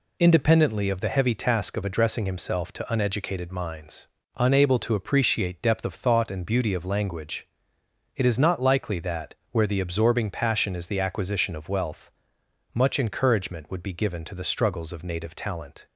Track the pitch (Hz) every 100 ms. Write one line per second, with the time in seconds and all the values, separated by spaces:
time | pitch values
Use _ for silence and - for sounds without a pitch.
0 | _ _ 170 160 - 165 147 107 101 92
1 | 101 139 127 110 - 113 - 107 95 92
2 | 113 - 95 92 - 90 85 - - 113
3 | 104 101 - 92 87 92 87 80 78 -
4 | - _ _ - 127 139 143 127 - 104
5 | - 139 131 - 90 87 117 110 98 -
6 | 123 117 113 95 87 117 117 92 87 101
7 | 101 82 76 - - _ _ _ _ _
8 | _ - 127 113 156 147 131 135 - 92
9 | 87 82 78 - _ 113 104 98 87 90
10 | 113 117 107 - 117 107 - 90 - 98
11 | 95 - 92 101 - 80 78 98 82 -
12 | - _ _ _ _ _ _ 120 135 -
13 | 113 - 131 110 - 85 - 90 95 87
14 | 107 85 82 90 87 - 110 90 82 85
15 | 87 82 82 - 104 87 71 - -